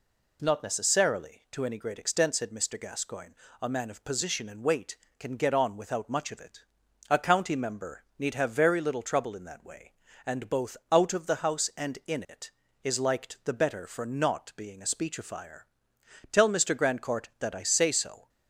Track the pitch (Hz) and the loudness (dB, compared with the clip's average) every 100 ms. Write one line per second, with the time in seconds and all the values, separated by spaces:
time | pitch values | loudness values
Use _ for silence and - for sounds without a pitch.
0 | _ _ _ _ 151 147 104 - - 196 | _ _ _ _ 0 0 0 -2 4 6
1 | 180 104 78 - _ - 127 113 92 82 | 4 2 -6 -20 _ -4 -4 -4 -6 -4
2 | - - 156 - 113 107 - 113 101 - | -2 2 2 2 -4 -4 -6 -6 -10 -8
3 | - 87 87 - - - 120 131 117 101 | -8 -10 -12 -20 -20 -8 -4 -4 -4 -10
4 | - 127 180 - 107 104 127 151 92 - | -6 -4 -2 -4 -6 -4 0 0 -2 -18
5 | _ _ 123 127 147 135 123 104 101 120 | _ _ -10 0 2 4 2 -2 -4 -4
6 | 107 131 - - - - _ _ _ _ | -2 -4 -4 -12 -18 -20 _ _ _ _
7 | - 147 - 180 185 143 117 104 92 - | 0 0 6 4 4 -2 -2 -4 -10 -12
8 | _ - 139 127 131 113 160 175 151 131 | _ -6 -4 -2 -2 4 4 6 0 -2
9 | - 143 127 98 87 - - 73 - _ | 0 0 0 -10 -12 -16 -16 -18 -18 _
10 | _ - - 127 110 135 123 - _ 165 | _ -10 -4 -4 0 0 0 -8 _ 6
11 | 180 185 165 156 160 156 - - 147 127 | 6 0 -2 0 2 0 -4 -4 -6 -6
12 | - 151 92 - - _ _ _ 135 123 | -6 -6 -6 -16 -18 _ _ _ -4 0
13 | 131 131 - - - 120 156 101 87 - | 0 0 -4 -8 -6 0 0 0 -12 -8
14 | 117 139 151 95 - - 104 98 95 - | -6 0 0 0 -8 -14 -12 -8 -6 -4
15 | 160 - - 90 85 78 - _ _ _ | -4 -6 -10 -10 -12 -18 -20 _ _ _
16 | _ - - 202 220 196 - 143 139 127 | _ -20 2 4 6 4 0 2 2 0
17 | - 117 - _ 113 92 90 - 165 - | -2 -4 -4 _ -6 -4 0 4 4 2
18 | - - _ _ | -4 -10 _ _